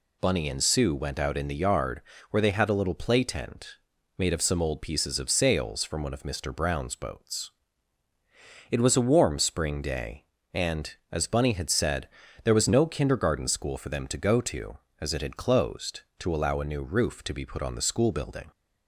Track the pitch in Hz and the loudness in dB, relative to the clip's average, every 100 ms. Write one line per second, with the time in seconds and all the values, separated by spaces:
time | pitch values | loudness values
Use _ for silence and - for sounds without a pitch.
0 | _ _ 92 92 76 67 - - 110 71 | _ _ 0 2 0 0 2 4 4 2
1 | 71 69 71 71 71 71 95 92 67 60 | -2 -2 -2 -2 -4 -2 2 2 0 -6
2 | - - - 107 104 98 101 101 92 82 | -12 -20 -4 2 2 2 2 2 0 -2
3 | - 123 127 - 113 - - - _ _ | 0 2 2 -6 -10 -14 -18 -20 _ _
4 | _ - 92 80 - 90 80 73 - 76 | _ -2 0 2 0 2 0 -2 -4 -4
5 | 71 - - - 135 87 57 53 - 80 | -2 -4 -2 2 4 2 0 -6 -6 -4
6 | 73 67 73 67 65 64 87 80 62 - | -4 -6 -8 -8 -8 -2 -2 0 -4 -8
7 | 50 - _ - - _ _ _ _ _ | -10 -10 _ -10 -10 _ _ _ _ _
8 | _ _ _ _ - - - 123 123 131 | _ _ _ _ -20 -20 -2 4 6 6
9 | 120 160 113 71 - - 76 73 69 64 | 6 6 6 2 0 0 -2 -2 -4 -4
10 | 57 - _ _ _ 92 87 80 78 - | -6 -12 _ _ _ -2 -2 -2 -6 -12
11 | _ 85 - 113 127 92 78 - 78 69 | _ -6 0 2 2 0 0 0 0 -2
12 | - - - - - 110 113 123 160 - | -6 -20 -20 -4 4 4 6 4 4 0
13 | 139 131 85 69 65 - 73 67 - 71 | 0 2 2 0 -2 -4 -4 -6 -6 -8
14 | 64 69 95 120 - 64 50 - _ _ | -6 -2 2 2 0 -8 -10 -14 _ _
15 | - 78 71 - - 127 62 - - - | -6 -4 -6 -6 2 2 2 -6 -12 -12
16 | _ _ 92 80 73 71 73 73 67 101 | _ _ -4 0 0 -2 -2 -6 -2 0
17 | 101 - - 73 67 - 65 60 - - | 0 -2 -8 -8 -6 -6 -6 -4 -4 0
18 | 117 80 - - 87 _ _ _ | 0 0 -6 -10 -14 _ _ _